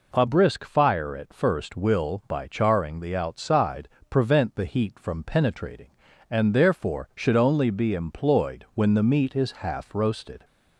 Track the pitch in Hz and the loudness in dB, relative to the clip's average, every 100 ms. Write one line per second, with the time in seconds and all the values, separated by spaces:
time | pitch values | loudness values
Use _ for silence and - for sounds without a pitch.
0 | _ - 123 151 190 - - - 143 92 | _ 0 2 4 4 2 -4 2 2 2
1 | 73 69 73 - 131 78 - 87 104 101 | -4 -8 -12 -2 -2 -2 -6 -4 0 2
2 | 76 98 _ 71 69 - 107 107 78 82 | 0 -6 _ -8 -8 -2 2 2 -2 -8
3 | 85 90 82 - - 156 95 65 - _ | -6 -4 -4 -8 -2 0 0 -4 -16 _
4 | _ 135 117 147 113 - 92 - 104 - | _ 0 4 2 2 -4 -4 -2 -4 -4
5 | - 82 - 156 135 - - - 104 _ | -8 -8 -2 0 0 -2 -12 -14 -20 _
6 | _ _ _ 113 110 117 180 170 95 71 | _ _ _ 0 2 4 4 2 -4 -6
7 | - - - 113 127 151 123 98 113 92 | -10 -4 0 4 4 2 0 0 -2 -2
8 | 82 - 143 131 71 64 - - 104 107 | -6 -4 2 2 0 -8 -10 0 2 4
9 | 110 147 131 135 127 - 90 131 - 104 | 4 2 0 -2 -4 -4 -8 -8 -8 -2
10 | 110 107 - - _ _ _ | -2 -2 -12 -18 _ _ _